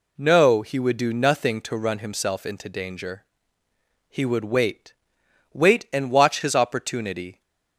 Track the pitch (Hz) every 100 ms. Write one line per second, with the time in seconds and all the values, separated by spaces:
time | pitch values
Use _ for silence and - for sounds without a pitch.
0 | _ - 143 170 143 110 107 131 127 117
1 | 120 117 131 147 127 110 - 113 110 107
2 | 110 101 101 95 - 101 104 95 92 90
3 | 90 95 _ _ _ _ _ _ _ _
4 | _ - 131 120 107 127 110 - - _
5 | _ _ _ _ _ 131 175 233 - 139
6 | 135 131 147 - 147 131 120 127 - 123
7 | 104 90 90 - _ _ _